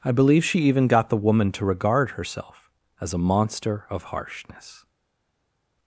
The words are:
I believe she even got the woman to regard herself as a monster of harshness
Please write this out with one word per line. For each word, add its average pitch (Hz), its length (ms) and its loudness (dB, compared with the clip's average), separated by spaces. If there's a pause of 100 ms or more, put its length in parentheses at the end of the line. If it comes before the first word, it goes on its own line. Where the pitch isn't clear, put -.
I 131 80 -2
believe 139 320 4
she - 180 -2
even 135 260 2
got 117 220 2
the 113 80 0
woman 107 340 2
to - 140 -6
regard 104 460 0
herself - 600 -14 (280)
as 80 140 -8
a 90 60 -2
monster 104 720 -2
of 95 160 -8
harshness - 800 -14 (1040)